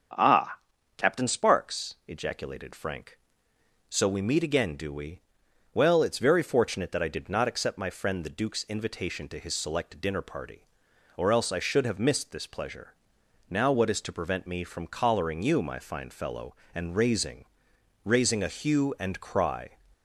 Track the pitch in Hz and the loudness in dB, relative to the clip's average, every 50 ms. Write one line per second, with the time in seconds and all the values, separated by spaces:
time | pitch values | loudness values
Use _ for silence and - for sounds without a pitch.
0 | _ _ - - 104 135 123 78 - - - _ _ _ _ _ _ _ _ - | _ _ 2 4 8 8 8 6 4 0 -10 _ _ _ _ _ _ _ _ 0
1 | - 95 - - 127 120 - - - 220 151 - - - - - - - - _ | 0 0 2 2 0 0 0 4 6 6 6 6 4 -4 -8 -8 -8 -10 -12 _
2 | _ - 85 - - 78 71 - - 69 67 65 69 65 - - - 78 73 58 | _ -14 -12 -6 -4 -6 -4 -4 -8 -8 -8 -10 -12 -14 -14 -8 -6 -6 -6 -6
3 | 53 - - _ _ _ _ _ _ _ _ _ _ _ _ _ _ _ - - | -10 -18 -20 _ _ _ _ _ _ _ _ _ _ _ _ _ _ _ 0 2
4 | 110 98 98 98 98 107 139 170 165 151 143 135 113 87 73 69 78 73 71 73 | 2 2 2 0 0 2 2 2 2 2 2 0 0 0 -4 -6 -8 -8 -6 -8
5 | 73 73 87 - _ _ _ _ _ _ _ _ _ _ _ - 139 170 175 165 | -8 -10 -12 -16 _ _ _ _ _ _ _ _ _ _ _ 4 4 6 6 4
6 | 143 95 - - 110 135 170 180 151 - - 123 110 - - 98 90 82 - 85 | 4 2 0 0 2 4 4 4 2 2 4 4 4 4 0 -6 -6 -4 -2 -2
7 | 82 80 78 80 69 - 92 107 123 120 - - - - - - 98 92 - - | -2 -2 -2 -6 -6 -2 0 0 0 0 -2 -2 -4 -4 -4 -4 -6 -6 -6 -4
8 | - 101 95 90 80 76 73 - 110 107 - - - - 107 107 110 110 - - | -2 -2 -2 -2 -4 -8 -4 -4 -4 -4 -4 -8 -8 -6 -6 -6 -4 -6 -6 -4
9 | 95 85 - - 80 76 - 73 - 82 - - - 78 80 85 85 _ - 76 | -6 -6 -6 -8 -10 -10 -12 -12 -8 -6 -6 -4 -4 -2 -2 -4 -4 _ -10 -4
10 | 92 98 98 87 78 - - 71 64 - 53 - _ _ _ _ _ _ _ _ | -4 -2 -2 -2 -6 -6 -10 -12 -10 -12 -16 -20 _ _ _ _ _ _ _ _
11 | _ _ _ - 87 98 113 120 113 - 95 87 - - - 139 131 120 92 92 | _ _ _ 0 2 4 4 4 2 0 -4 -4 -4 0 0 2 2 0 -2 0
12 | 110 139 - - - _ - - - - - - 73 69 - 62 - - _ _ | 2 2 2 0 -4 _ -10 -12 -12 -10 -8 -10 -10 -8 -10 -14 -16 -18 _ _
13 | _ _ _ _ _ _ _ _ _ _ 87 101 123 139 139 117 113 107 101 - | _ _ _ _ _ _ _ _ _ _ -2 0 2 2 4 4 4 4 2 -2
14 | - - 90 - 85 80 92 92 - 90 90 87 87 - - 87 85 - - - | -4 -8 -8 -6 -2 -2 -2 -2 -2 -4 -6 -6 -6 -6 -8 -10 -10 -8 -4 2
15 | 123 120 113 101 82 80 80 80 95 139 170 139 90 71 64 64 - - - 73 | 2 4 4 4 2 -2 -2 -2 0 2 2 2 0 -2 -6 -10 -10 -8 -8 -8
16 | 65 60 - - - 69 60 60 60 60 - _ - _ - 85 87 85 85 101 | -8 -10 -8 -6 -6 -6 -6 -6 -10 -12 -14 _ -20 _ -8 -6 -6 -2 2 2
17 | 117 123 117 95 - 69 60 57 - _ _ _ _ _ _ _ _ _ _ _ | 4 4 2 0 0 -4 -6 -14 -20 _ _ _ _ _ _ _ _ _ _ _
18 | _ 98 117 127 123 - 113 107 95 85 - - - 151 151 143 139 139 - - | _ 2 4 4 4 2 0 0 -2 -4 -4 -2 0 2 2 4 2 0 -2 -4
19 | 98 95 92 - - - - 101 90 76 65 62 62 - - _ _ _ _ _ | -4 -4 -4 -6 -10 -2 2 2 2 2 0 -4 -10 -14 -18 _ _ _ _ _